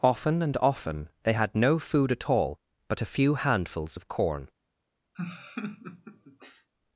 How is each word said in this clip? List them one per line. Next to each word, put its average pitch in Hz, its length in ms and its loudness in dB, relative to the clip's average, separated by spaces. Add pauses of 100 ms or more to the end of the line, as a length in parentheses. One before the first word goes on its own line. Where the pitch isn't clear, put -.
Often 151 380 2
and 151 200 -2
often 80 480 0 (140)
they 113 100 2
had 110 200 0
no 131 240 4
food 143 340 0
at - 180 -4
all 80 280 0 (300)
but - 140 -4
a - 140 -6
few 139 200 4
handfuls 92 640 -2
of - 120 -10
corn. 76 400 -4 (2500)